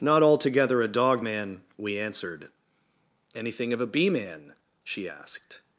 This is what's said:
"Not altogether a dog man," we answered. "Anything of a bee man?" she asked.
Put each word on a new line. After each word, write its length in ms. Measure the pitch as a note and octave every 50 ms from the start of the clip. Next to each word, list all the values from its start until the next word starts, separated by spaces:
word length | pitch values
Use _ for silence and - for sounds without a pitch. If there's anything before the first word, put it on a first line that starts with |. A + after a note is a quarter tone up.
"Not 220 | C#3+ D3 D3+ D#3 D#3
altogether 580 | D3+ D3+ D3 - D3 B2 C#3 C3+ A#2+ B2+ B2
a 60 | A2+
dog 360 | G#2+ G#2 A#2+ B2 C3 C3 A#2+
man," 400 | A2+ A2+ G#2+ G#2+ G#2 G2 F#2+ F#2 _ _ _
we 220 | - G#2 G#2 G2+ G2+
answered. 500 | G#2+ A2 G#2 - - F2+ E2 D2+ D2+ - _ _ _ _ _ _ _ _ _ _ _ _ _ _ _ _ -
"Anything 380 | A#2 A2+ A#2 A2 - B2 A#2
of 80 | A#2+ A#2
a 60 | B2
bee 240 | A2+ G#2+ D3 F3 G3
man?" 420 | F3+ B2+ G#2 F2+ D#2+ D#2 D2 D2 - _ _ _ _ _ _
she 240 | - - G#2+ F#2
asked. 540 | E2+ D2 D2 D2+ - - - _ _ - - _ _ _